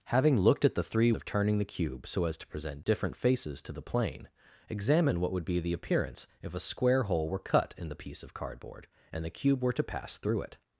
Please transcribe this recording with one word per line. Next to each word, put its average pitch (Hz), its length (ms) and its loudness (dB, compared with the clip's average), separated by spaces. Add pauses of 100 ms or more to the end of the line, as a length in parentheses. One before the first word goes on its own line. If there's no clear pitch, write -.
Having 131 340 4
looked 107 260 6
at 127 100 4
the 87 80 0
three 117 300 4
of 80 100 -4
turning 104 340 2
the 104 60 0
cube 71 440 -4
so 90 160 0
as 82 140 -2
to - 100 -16
present 76 360 -8
different 101 320 0
faces 123 460 0
to - 100 -8
the 73 100 -8
plane, - 460 -4 (420)
examine 113 500 2
what 87 120 0
would 90 120 -2
be 87 160 0
the 85 140 0
appearance 87 540 -2 (140)
if 87 120 -8
a 87 60 -2
square 127 440 2
hole 82 240 0
were 92 100 -2
cut - 380 0
in 85 120 -6
the 73 80 -6
piece - 280 -8
of 71 100 -16
cardboard, - 540 -10 (240)
and 80 120 -4
the 82 60 -4
cube 139 320 0
were 123 100 0
to - 120 -2
pass - 340 -6
through 113 240 -2
it. - 160 -12 (220)